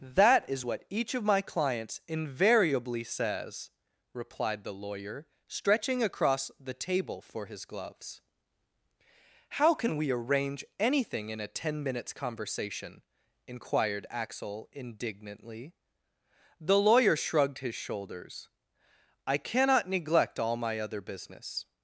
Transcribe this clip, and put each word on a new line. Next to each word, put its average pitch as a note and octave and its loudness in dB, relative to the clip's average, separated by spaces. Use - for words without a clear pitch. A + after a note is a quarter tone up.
"That G3 6
is C3 -2
what A#2 -2
each A3 -2
of A#3 0
my G3 4
clients C3 -2
invariably D3 2
says," G2+ -4
replied A2 -4
the G#2+ -6
lawyer, G2+ -8
stretching B3 2
across C#3+ 0
the C3 -8
table C3+ -2
for G#2+ -8
his G2 -12
gloves. - -12
"How D#4 4
can D#3+ 0
we D3+ 0
arrange C#3 0
anything A3 0
in A2 -6
a G#2 -6
ten D3+ -4
minutes' B2 -4
conversation?" G#2+ -6
inquired A2+ -2
Axel A2 -8
indignantly. A2+ -10
The F#3 4
lawyer G#3 6
shrugged C#3+ 2
his B2 -4
shoulders. F#2+ -8
"I C#3 2
cannot C4 2
neglect E3 2
all A#2 0
my A2+ -2
other G#2+ -4
business." - -10